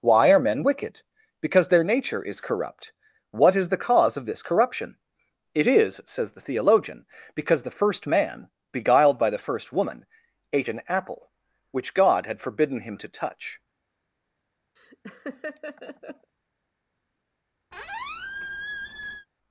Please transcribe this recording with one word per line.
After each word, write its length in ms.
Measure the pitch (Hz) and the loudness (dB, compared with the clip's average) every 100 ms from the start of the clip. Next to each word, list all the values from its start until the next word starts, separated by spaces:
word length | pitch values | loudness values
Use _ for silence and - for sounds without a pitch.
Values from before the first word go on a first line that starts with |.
Why 300 | 117 110 143 | 6 6 6
are 80 | 190 | 6
men 260 | 117 113 | 4 0
wicked? 380 | 226 - 98 _ _ _ _ _ | -2 -2 -8 _ _ _ _ _
Because 260 | 151 185 165 | 0 2 4
their 160 | 175 | 2
nature 400 | 165 254 - 104 | 4 -2 -2 -8
is 160 | 98 95 | -8 -10
corrupt. 540 | - 101 69 - - _ _ _ _ | -6 -4 -4 -10 -20 _ _ _ _
What 240 | 110 156 190 | 4 4 4
is 120 | 175 | -2
the 160 | 185 | -4
cause 320 | - 240 117 139 | 2 4 4 0
of 100 | 120 | -8
this 160 | - | -10
corruption? 540 | - 175 254 - 95 - _ _ _ _ _ | -2 2 2 -2 -10 -14 _ _ _ _ _
It 140 | 151 165 | 0 4
is, 320 | 254 98 - - | 4 4 -2 -10
says 260 | - 107 | -6 -6
the 80 | - | -8
theologian, 680 | - 117 139 214 - 60 _ - - - | -6 0 4 4 2 -16 _ -20 -14 -10
because 280 | 147 156 | 0 0
the 140 | 120 - | 0 -2
first 300 | 208 - 147 | -2 0 0
man, 420 | 175 110 58 - _ _ | 0 0 -8 -18 _ _
beguiled 480 | 127 110 127 147 123 | -4 4 6 6 4
by 100 | 110 | -2
the 80 | 104 | -2
first 360 | - 117 - | -6 -8 -4
woman, 320 | 135 175 62 _ _ _ _ _ | -4 -4 -6 _ _ _ _ _
ate 160 | 143 120 | -4 -2
an 120 | 113 - | -8 -6
apple, 440 | 190 190 - _ _ _ _ _ | -6 -6 -16 _ _ _ _ _
which 220 | 135 - | -8 -4
God 320 | - 190 98 95 | 2 4 4 -2
had 140 | 107 | -8
forbidden 420 | 131 107 143 123 | -8 -2 -2 -2
him 160 | 104 98 | -10 -12
to 120 | 95 | -14
touch. 500 | - 160 - - - _ _ _ _ _ _ _ _ _ _ _ _ _ _ - - 285 262 302 294 302 285 - - - 277 _ _ _ _ _ _ _ _ _ _ _ _ _ _ _ - 698 855 1077 1077 1077 784 807 831 831 831 831 880 831 831 807 _ _ | -8 -10 -10 -16 -18 _ _ _ _ _ _ _ _ _ _ _ _ _ _ -20 -16 -16 -14 -16 -14 -18 -16 -20 -18 -18 -20 _ _ _ _ _ _ _ _ _ _ _ _ _ _ _ -18 -12 -12 -10 -12 -12 -12 -12 -12 -12 -12 -14 -14 -16 -16 _ _ _